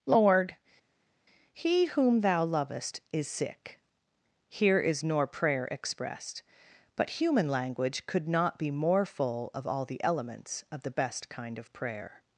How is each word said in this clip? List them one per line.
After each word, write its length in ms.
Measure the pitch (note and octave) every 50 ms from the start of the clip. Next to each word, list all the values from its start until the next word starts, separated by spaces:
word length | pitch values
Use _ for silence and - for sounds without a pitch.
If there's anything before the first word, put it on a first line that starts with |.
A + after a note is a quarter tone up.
| _
"Lord, 480 | - C4 A3+ G#3+ G3+ F#3 F#3 F#3 F#3 - _ _ _ _ _ _ _ _ _ _ _ _ _ _ _ _ _ _ _
he 340 | _ - - E4 F4 F4+ F4+
whom 360 | D#4 - D4 C4+ B3 A#3+ A3+
thou 200 | G#3 G3 F3+ E3
lovest 600 | E3 E3 E3 D3+ C#3+ C3+ C3 C3 - - - - _ _
is 160 | - D#3 D3
sick." 540 | - - - C#3 - - _ _ - - _ _ _ _ _ _ _ _ _ _ _ _ _ _
Here 320 | _ - - G#3+ G3 F#3+ F#3+
is 220 | - - D#3 C#3+
nor 240 | D#3 D#3+ D#3 D3 C#3
prayer 420 | C#3 - - F3 D3+ C#3+ C3 B2+ -
expressed; 720 | D3+ - - - - - B2+ - - - - - - - _ _ _ _ - - - - _ _ _
but 220 | - G#3 - -
human 320 | - D#4 E4+ D4+ A#3+ E3 C#3+
language 560 | C#3 B2+ B2+ B2+ B2 - C3 C3 C#3 - _
could 220 | - - F#3 D#3
not 320 | D#3+ E3 E3 E3+ E3+ - -
be 100 | D#3+ D3
more 360 | C#3+ C#3+ D#3 E3 F#3 G3 G3+
full 460 | - - - C#3+ B2 A#2 A#2+ A#2+ B2+ -
of 120 | C#3 C3
all 200 | - C#3 C3+ C3
the 180 | - C3+ - -
elements 600 | - F3 D3 A#2+ A#2+ A2+ A2 - - - - - _
of 120 | D#3 C#3
the 100 | - C3+
best 380 | B2 - C3+ B2 - - - _
kind 280 | - - A#2+ A#2 A#2
of 140 | A#2 A2+ _
prayer. 520 | _ - C3 A#2+ A2 G#2 F2+ - - - _ _ _